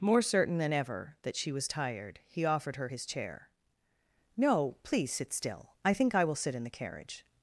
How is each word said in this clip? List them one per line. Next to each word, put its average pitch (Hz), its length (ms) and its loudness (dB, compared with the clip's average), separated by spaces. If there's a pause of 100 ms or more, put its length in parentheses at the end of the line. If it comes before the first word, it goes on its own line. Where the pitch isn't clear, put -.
More 220 200 6
certain 185 340 2
than 156 160 0
ever 123 480 -4
that - 140 -6
she - 160 -4
was 135 160 -4
tired, 110 600 -6
he 170 160 -4
offered 151 320 0
her 131 140 -4
his 123 180 -8
chair. 98 440 -8 (880)
"No, 208 480 4
please 185 280 2
sit - 200 -4
still. - 500 -8
I 202 100 4
think 247 220 4
I 185 80 6
will 156 140 2
sit 139 180 -2
in 120 80 -4
the 117 80 -6
carriage." 82 540 -10 (180)